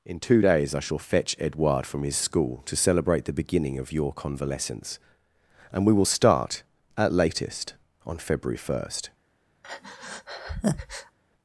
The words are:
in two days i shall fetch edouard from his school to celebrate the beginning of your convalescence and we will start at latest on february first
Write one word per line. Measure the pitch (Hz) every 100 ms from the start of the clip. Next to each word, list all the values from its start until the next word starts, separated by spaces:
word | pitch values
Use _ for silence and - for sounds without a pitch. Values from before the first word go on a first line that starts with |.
in | - 87
two | - 117
days | 98 80 71
i | 71
shall | - 76
fetch | - 92 - -
edouard | 78 76 78 65
from | - 71
his | 71
school | 71 - 90 65 62 -
to | 92
celebrate | - 87 80 82
the | -
beginning | 73 76 87 71 67
of | 64
your | 78 71
convalescence | - 73 69 69 69 - 57 - - _ _ _ _ _ _ -
and | 95
we | 101
will | 104
start | 92 - 120 71 - - _ _ _ -
at | 104
latest | 87 82 - - - - - _ _
on | - 82
february | - 73 65 55
first | - 65 50 - - _ _ _ _ _ - - - - - - - - - - 220 - - - - _ _ _